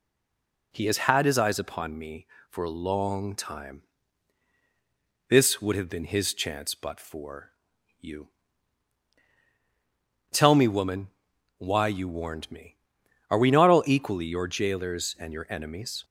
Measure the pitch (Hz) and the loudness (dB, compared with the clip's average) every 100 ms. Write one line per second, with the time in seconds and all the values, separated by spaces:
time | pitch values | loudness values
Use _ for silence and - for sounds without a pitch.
0 | _ _ _ _ _ _ _ - 104 104 | _ _ _ _ _ _ _ -4 0 2
1 | - 135 143 127 107 101 95 - 82 78 | 2 2 2 2 0 -2 -6 -10 -10 -10
2 | 78 78 _ - _ - 85 82 90 98 | -12 -14 _ -20 _ -8 -8 -6 -4 -2
3 | 98 98 101 98 - 76 69 71 _ _ | -2 -4 -6 -8 -10 -12 -14 -18 _ _
4 | _ _ _ _ _ _ _ _ _ _ | _ _ _ _ _ _ _ _ _ _
5 | _ _ _ 127 131 - 104 98 87 87 | _ _ _ 6 6 0 -2 -2 -4 -8
6 | 80 101 92 - - 73 73 - 76 76 | -2 -2 -2 -4 -6 -6 -10 -8 -10 -12
7 | - 80 73 71 - _ _ _ _ _ | -14 -14 -12 -14 -18 _ _ _ _ _
8 | 78 76 67 _ _ _ _ _ _ _ | -14 -14 -16 _ _ _ _ _ _ _
9 | _ _ _ _ _ _ _ _ _ _ | _ _ _ _ _ _ _ _ _ _
10 | _ _ _ - 147 147 123 101 92 92 | _ _ _ 4 6 8 6 2 -2 -4
11 | 98 _ _ _ _ _ 92 104 107 98 | -8 _ _ _ _ _ -2 0 0 -2
12 | 92 85 82 80 - 80 78 _ _ _ | -6 -6 -6 -8 -12 -16 -18 _ _ _
13 | _ _ _ 107 127 143 180 170 139 135 | _ _ _ 2 6 8 8 6 6 0
14 | - 95 82 87 90 - 101 95 90 87 | 0 -4 -2 -4 -4 -2 -2 -2 -4 -6
15 | - - 82 78 82 82 78 85 127 - | -6 -8 -10 -10 -8 -8 -8 -10 -10 -12
16 | - | -12